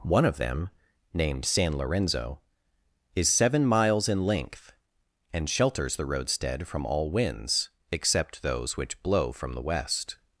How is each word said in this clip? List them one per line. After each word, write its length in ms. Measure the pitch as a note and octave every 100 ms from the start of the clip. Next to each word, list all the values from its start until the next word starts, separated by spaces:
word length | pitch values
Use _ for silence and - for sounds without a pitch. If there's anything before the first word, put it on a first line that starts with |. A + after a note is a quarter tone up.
One 220 | - F#2+
of 120 | D#3 D2+
them, 320 | A#1+ C2+ F2+ _ _ _ _
named 320 | E2+ D2+ C2+
San 320 | - - F2 D2
Lorenzo, 640 | C2+ F#2 F#2 B1+ A#1 C2+ _ _ _ _ _ _ _
is 140 | - E2+
seven 360 | - A#2+ D3+
miles 420 | C3+ A2+ A2 G#2+ G#2
in 180 | G2
length, 480 | F#2 G2 B1+ - - _ _ _ _ _ _
and 160 | E2+ D2+
shelters 460 | - C3 - C2+
the 100 | -
roadstead 600 | C#2 C2+ C2 - C2 C2 F2
from 180 | D2
all 260 | A#1+ D2 D#2
winds 580 | G2 G#2+ G#1+ A#1+ - - _ _
except 500 | D#2+ - F2 D#2 -
those 360 | D2 B1 B1 -
which 240 | C2+ -
blow 280 | F#2 F#2+ B1
from 220 | - B1+
the 80 | B1
west. 560 | C2 E2 - - - - _ _